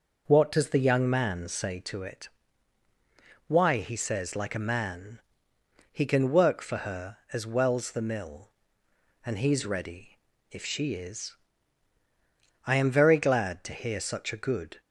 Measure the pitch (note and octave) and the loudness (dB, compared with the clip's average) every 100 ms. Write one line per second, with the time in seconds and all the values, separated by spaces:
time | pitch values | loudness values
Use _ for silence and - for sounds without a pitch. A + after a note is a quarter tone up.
0 | _ _ - D3 D3+ D#3+ C#3+ C#3+ C3 B2+ | _ _ 6 6 6 0 2 2 4 4
1 | B2+ B2+ A#2 F2 F2 - G2+ F#2 - G2+ | 2 0 0 -4 -6 -6 -6 -6 -8 -8
2 | F#2 - - _ _ _ _ _ _ _ | -10 -12 -20 _ _ _ _ _ _ _
3 | _ _ - - _ D#3 F3+ B2 F2+ A#2 | _ _ -20 -20 _ 4 4 2 -4 -8
4 | - G#2+ F2+ G2+ G2+ A2 G#2+ A#2+ G#2 F2 | -4 -4 -4 -6 -4 -4 -2 -2 -4 -8
5 | G2+ A#2+ _ _ _ _ _ _ _ - | -14 -20 _ _ _ _ _ _ _ -6
6 | C#3+ C#3 C3 D#3+ E3+ - - A2 G#2+ F#2 | 0 2 4 4 4 2 -6 -6 -6 -8
7 | F#2 - _ B2 A2 A#2 C3 B2 - A#2+ | -10 -16 _ -8 -4 0 2 0 -4 -6
8 | A2 A2 E2+ D2 - _ _ _ _ _ | -4 -6 -8 -14 -20 _ _ _ _ _
9 | _ _ - G2+ C3+ C#3 G#2 F#2+ F2 F2+ | _ _ -8 -2 0 0 0 -6 -6 -14
10 | - _ _ _ _ - - - D3 F#2 | -20 _ _ _ _ -14 -8 -4 -4 -4
11 | F2+ A2 - - _ _ _ _ _ _ | -8 -12 -14 -16 _ _ _ _ _ _
12 | _ _ _ _ _ _ - C3+ C3+ C3+ | _ _ _ _ _ _ 0 2 4 6
13 | D3+ D#3+ C#3+ B2 F#2+ E2+ - - B2 G#2 | 6 6 4 2 0 -6 -12 -8 -6 -6
14 | - G#2+ - A2 - A2+ E2 - _ | -6 -6 -8 -6 -4 -4 -6 -16 _